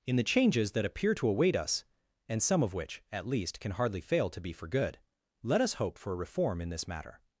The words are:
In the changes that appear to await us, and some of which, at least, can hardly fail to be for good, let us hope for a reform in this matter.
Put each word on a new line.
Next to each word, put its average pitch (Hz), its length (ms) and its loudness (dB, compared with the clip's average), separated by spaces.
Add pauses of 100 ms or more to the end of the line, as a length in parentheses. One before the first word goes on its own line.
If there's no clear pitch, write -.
In 127 80 0
the 123 80 4
changes 120 480 4
that 107 140 0
appear 202 280 0
to - 140 0
await 131 280 4
us, - 300 -2 (420)
and 113 140 -2
some 180 220 2
of 95 100 0
which, 85 380 -6
at 98 160 -6
least, 117 320 -2
can 107 120 -4
hardly 101 300 0
fail 123 300 0
to 98 100 -10
be 85 120 -6
for 85 140 -12
good, 101 320 -2 (440)
let 147 180 2
us 254 120 0
hope 95 240 -2
for 98 160 -6
a 90 80 -4
reform 101 380 -2
in 85 100 -4
this 85 180 -6
matter. 78 340 -10 (200)